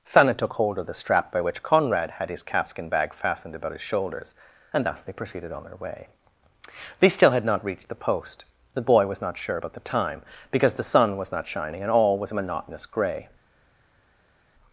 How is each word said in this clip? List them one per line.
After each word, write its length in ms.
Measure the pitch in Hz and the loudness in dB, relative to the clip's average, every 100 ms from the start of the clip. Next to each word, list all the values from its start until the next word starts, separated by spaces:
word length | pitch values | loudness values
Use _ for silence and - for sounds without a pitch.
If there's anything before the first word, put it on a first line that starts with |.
Sanna 300 | - 160 139 | 4 4 6
took 200 | 117 110 | 2 -4
hold 260 | - 107 95 | 0 -2 -2
of 80 | 85 | -6
the 80 | |
strap 360 | - - 92 - | -8 0 0 2
by 100 | 90 | -2
which 220 | 87 - | -2 -4
Conrad 480 | - 156 143 90 82 | 2 2 4 0 -2
had 180 | - 92 | -6 -8
his 140 | 87 | -8
calfskin 460 | - 95 - - 82 | -4 -4 -4 -8 -4
bag 240 | 82 76 | -2 -2
fastened 420 | - 95 85 85 | -4 -4 -4 -8
about 160 | 78 78 | -10 -8
his 120 | 80 | -8
shoulders 500 | - 104 95 69 - _ - _ _ | -4 -4 -4 -8 -12 _ -20 _ _
and 120 | 151 | -2
thus 180 | 113 - | -2 -6
they 120 | - | -14
proceeded 380 | - 110 87 82 | -10 -10 -8 -10
on 120 | 76 | -10
their 140 | 85 90 | -12 -12
way. 320 | 92 - - _ _ _ _ _ - - - - | -10 -10 -16 _ _ _ _ _ -20 -18 -20 4
They 100 | 185 | 4
still 220 | - 156 | 8 6
had 140 | 127 | 6
not 200 | 110 101 | 2 0
reached 240 | 101 90 - | -2 -8 -12
the 60 | |
post. 500 | - - 92 - - - _ _ | -4 -2 -2 -4 -20 -20 _ _
The 60 | 131 | -4
boy 260 | 123 117 98 | 6 6 6
was 140 | 98 | -2
not 160 | 95 - | -6 -6
sure 200 | - 87 | -6 -4
about 180 | - | -6
the 60 | - | -12
time, 420 | - 123 87 73 - - - | -4 -2 -2 -6 -14 -20 -4
because 220 | 131 127 | 2 2
the 100 | - | 2
sun 320 | - 139 110 98 | 4 6 6 2
was 160 | 95 | -4
not 160 | 87 - | -6 -6
shining 340 | - 78 85 | -6 -6 -6
and 100 | 101 | 2
all 260 | 113 104 101 | 4 4 2
was 140 | 101 | -2
a 40 | 107 | -4
monotonous 500 | 92 82 - 80 - | -4 -6 -8 -14 -8
gray. 440 | 110 95 76 - _ _ _ _ _ _ _ _ _ _ _ _ _ _ | -2 -2 -4 -12 _ _ _ _ _ _ _ _ _ _ _ _ _ _